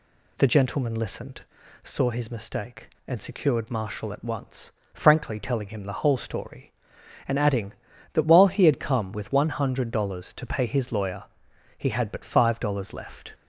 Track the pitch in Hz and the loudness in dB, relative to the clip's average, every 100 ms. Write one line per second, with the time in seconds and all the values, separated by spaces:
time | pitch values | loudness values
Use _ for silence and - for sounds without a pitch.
0 | _ _ _ - 135 143 131 143 123 113 | _ _ _ 0 4 4 4 0 -2 -2
1 | 110 - 135 - - _ - - - - | -2 -4 -8 -14 -20 _ -20 -20 -10 0
2 | 123 117 113 117 - 120 107 - - _ | 0 0 -6 -8 -6 -6 -6 -12 -20 _
3 | - 120 - - 143 120 107 113 107 - | -8 -6 -6 -2 0 0 -2 -4 -4 -6
4 | 107 104 120 110 - - - _ _ - | -8 -6 -6 -6 -8 -12 -12 _ _ 2
5 | 151 156 - 107 - 117 101 107 98 98 | 4 4 0 -8 -4 -4 -4 -8 -6 -2
6 | 147 131 - 104 - 127 - _ _ - | 0 0 -2 -8 -8 -16 -20 _ _ -20
7 | - - - 139 147 131 98 - _ - | -20 -16 -4 2 2 2 -4 -14 _ -20
8 | - - 151 165 190 190 170 135 - 131 | -2 -2 6 8 8 6 4 4 0 0
9 | 95 104 101 135 151 135 135 127 117 110 | 0 -6 0 0 2 0 0 0 -2 -2
10 | 101 92 - - 117 - 120 135 123 107 | -2 -4 -8 -10 -6 -2 0 0 0 -2
11 | 95 95 - _ _ _ _ - 101 110 | -2 -4 -14 _ _ _ _ -4 -2 0
12 | 107 107 - 139 117 117 110 101 95 - | -2 -4 0 4 4 2 -2 -4 -6 -10
13 | - - - - | -12 -16 -18 -20